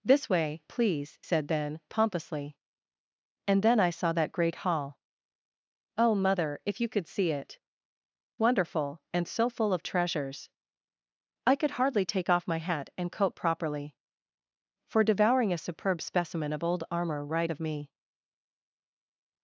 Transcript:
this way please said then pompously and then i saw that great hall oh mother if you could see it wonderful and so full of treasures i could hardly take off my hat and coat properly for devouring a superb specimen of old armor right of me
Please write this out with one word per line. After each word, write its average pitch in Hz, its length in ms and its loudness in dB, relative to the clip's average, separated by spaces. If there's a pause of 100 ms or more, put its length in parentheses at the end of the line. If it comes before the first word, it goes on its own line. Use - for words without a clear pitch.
this 269 240 4
way 160 400 0
please 165 520 -2
said 156 280 -2
then 151 400 -2
pompously 156 680 -4 (880)
and 196 140 4
then 226 180 4
i 175 100 4
saw 170 220 -2
that 165 200 0
great 170 240 0
hall 147 440 -4 (960)
oh 226 180 4
mother 185 520 0
if 208 140 -4
you 233 80 0
could 185 200 -2
see 180 220 0
it 143 280 -6 (800)
wonderful 175 600 0 (120)
and 175 140 0
so 233 220 0
full 214 240 0
of 175 100 -2
treasures 165 680 -4 (960)
i 269 100 4
could 277 160 0
hardly 240 340 0
take - 240 -2
off 175 180 2
my 165 120 -2
hat 160 380 -4
and 175 140 -4
coat - 240 -2
properly 147 600 -4 (880)
for 220 180 2
devouring 214 500 4
a 170 40 0
superb 170 440 -4
specimen 160 520 -2
of 151 100 -4
old 170 280 -2
armor 165 340 -4
right 165 260 -2
of 151 100 -6
me 151 300 -6 (1500)